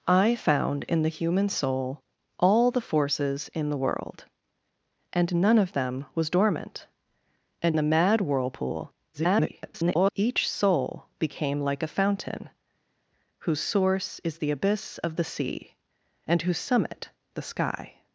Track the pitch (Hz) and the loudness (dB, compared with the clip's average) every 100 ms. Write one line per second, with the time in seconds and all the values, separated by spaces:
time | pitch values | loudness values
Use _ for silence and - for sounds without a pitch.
0 | - 180 214 240 - 143 127 143 - 165 | 4 4 4 2 2 2 0 -2 0 0
1 | 156 - 165 185 202 - 131 131 131 139 | 0 0 0 0 0 -2 -2 -2 -4 -6
2 | _ _ _ - 185 220 247 240 - 156 | _ _ _ 2 4 6 4 0 0 0
3 | 143 - 143 139 - 147 151 143 131 - | 0 0 -2 -2 -6 -4 -2 0 0 -2
4 | - - - _ _ _ _ _ _ _ | -6 -12 -20 _ _ _ _ _ _ _
5 | _ 175 175 175 196 226 185 139 127 127 | _ 0 2 2 4 4 4 0 -2 -4
6 | 139 - 160 180 214 165 - - - _ | -6 -4 0 2 2 0 -6 -14 -18 _
7 | _ _ _ _ _ _ 170 156 151 160 | _ _ _ _ _ _ 0 2 2 4
8 | 185 220 160 135 127 - 131 80 - _ | 4 2 0 0 -2 -4 -4 -4 -8 _
9 | _ - 165 208 151 - - - 170 170 | _ -2 2 2 0 -4 -16 -2 0 2
10 | 196 - 220 247 - - 202 160 127 - | 2 2 -2 0 -4 0 2 2 0 -6
11 | - _ 156 - 139 143 143 139 156 - | -14 _ -6 -2 -2 0 -2 -2 -4 0
12 | 196 196 - - - _ _ _ _ _ | 0 0 -6 -10 -12 _ _ _ _ _
13 | _ _ _ _ - 151 - 202 190 190 | _ _ _ _ -4 -2 -2 0 2 0
14 | - - 165 - 147 143 196 208 - - | -4 -6 -8 -4 -2 0 0 -2 -6 -6
15 | 165 165 160 - 127 - - _ _ _ | -4 -2 -4 -2 -4 -4 -12 _ _ _
16 | _ _ - 165 175 165 - 247 160 - | _ _ 0 0 2 -2 0 0 0 -6
17 | - _ _ - - - 147 - - _ | -14 _ _ -10 -8 -4 -4 -4 -10 _
18 | _ | _